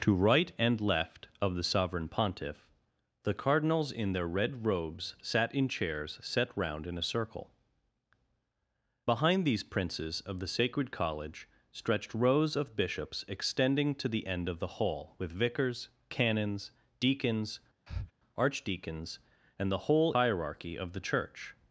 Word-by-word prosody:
To 105 - +5
right 115 - +6
and 115 -1 +3
left 95 -6 0
of 100 -2 +1
the 90 - -3
sovereign 90 -2 +1
pontiff, - - -3 0.5
the - - -1
cardinals 155 0 +3
in 105 -4 -2
their 90 -2 -1
red 105 - -1
robes 90 -1 -1
sat 115 0 +2
in 135 -1 +2
chairs 75 -8 -3
set - - 0
round 75 +2 -3
in 85 0 -6
a 85 - -6
circle, 110 +6 -2 1.5
behind 160 +10 +4
these 110 -8 +2
princes 85 -1 -3
of 95 -3 -7
the 95 - -6
Sacred 125 - +1
College 75 0 -4 0.2
stretched - - -2
rows 140 +6 +4
of 135 -7 -2
bishops - - -2
extending 140 +2 +2
to 135 -1 -3
the 110 -1 -2
end 90 -1 -2
of 85 -2 -4
the - - -7
hall, - - -2
with 90 -3 -5
vicars, 120 +5 0 0.2
canons, 105 -4 +1 0.3
deacons, 120 -5 +1 0.8
archdeacons, 100 - -2 0.4
and 95 0 0
the 95 0 -1
whole 155 +1 +5
hierarchy 95 -7 0
of 95 0 -7
the 95 - -5
Church. - - -3
105 Hz, 145 wpm, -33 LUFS, 90-130 Hz, 1.5 s, right